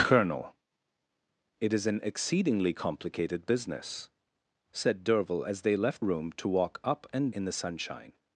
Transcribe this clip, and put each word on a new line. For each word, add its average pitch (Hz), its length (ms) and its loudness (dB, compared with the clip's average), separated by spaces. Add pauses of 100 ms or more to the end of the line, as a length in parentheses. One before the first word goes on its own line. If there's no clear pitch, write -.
"Colonel, 87 540 2 (1040)
it 107 120 2
is 107 140 0
an 107 160 0
exceedingly 107 720 2
complicated 85 720 -4
business," 113 640 -4 (640)
said 98 320 0
Derville 92 420 2
as 101 160 -4
they 104 140 4
left 104 260 0
room 85 340 0
to - 140 -6
walk 92 360 0
up - 280 -4
and 135 220 0
in 98 100 -4
the 92 80 -2
sunshine. 90 640 -8 (220)